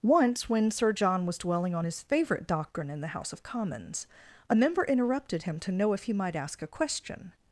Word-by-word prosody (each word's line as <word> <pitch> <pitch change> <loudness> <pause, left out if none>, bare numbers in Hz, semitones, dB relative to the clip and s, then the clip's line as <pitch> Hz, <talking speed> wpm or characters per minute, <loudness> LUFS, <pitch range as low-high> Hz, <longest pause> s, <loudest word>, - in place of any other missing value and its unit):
Once, 250 -2 +5
when 220 -1 +4
Sir 220 +1 +3
John 185 -3 +2
was 175 -1 -2
dwelling 175 0 -1
on 165 0 -1
his 170 0 -3
favourite 300 +2 0
doctrine 155 -2 -3
in 145 0 -7
the 160 - -5
House 175 +2 -6
of - - -16
Commons, 225 -6 -5 0.4
a 235 - +5
member 320 +10 +5
interrupted 255 - +1
him 165 -3 -5
to 190 - -4
know 205 +3 +3
if 195 -1 -3
he 230 - -1
might 185 -5 -1
ask 145 +1 -6
a 155 - -6
question. 315 - -4
195 Hz, 215 wpm, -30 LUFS, 170-245 Hz, 0.4 s, Once